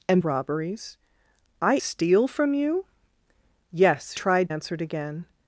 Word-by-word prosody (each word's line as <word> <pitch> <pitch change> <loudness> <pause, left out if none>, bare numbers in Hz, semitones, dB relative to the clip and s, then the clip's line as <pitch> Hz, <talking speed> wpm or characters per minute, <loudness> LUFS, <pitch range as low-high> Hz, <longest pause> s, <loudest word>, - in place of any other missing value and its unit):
"And 185 0 +5
robberies? 160 +5 -3 0.6
I - - +4
steal 185 +8 +3
from 290 +1 0
you?" 315 +7 -1 0.8
"Yes," 175 -4 +3
tried 185 -3 +2
answered 155 +2 -7
again. 155 0 -7
175 Hz, 110 wpm, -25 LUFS, 155-210 Hz, 0.8 s, And